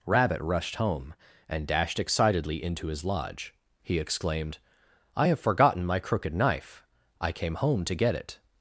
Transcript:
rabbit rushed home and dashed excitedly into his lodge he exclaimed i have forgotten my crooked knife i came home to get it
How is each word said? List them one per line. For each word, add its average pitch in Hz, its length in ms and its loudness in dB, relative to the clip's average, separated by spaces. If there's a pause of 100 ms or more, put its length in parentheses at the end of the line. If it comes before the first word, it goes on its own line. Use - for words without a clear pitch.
rabbit 113 360 2
rushed 85 340 0
home 78 380 -2 (340)
and 78 200 -4
dashed 80 320 0
excitedly 87 640 2
into 85 240 -4
his 76 160 -4
lodge 90 500 -6 (280)
he 85 180 -2
exclaimed 78 600 -4 (560)
i 151 120 2
have 170 120 2
forgotten 98 460 4
my 90 140 2
crooked 95 360 -2
knife 95 480 -2 (380)
i 80 120 -2
came 85 220 -4
home 127 300 0
to - 100 -2
get 113 200 2
it - 240 -10 (220)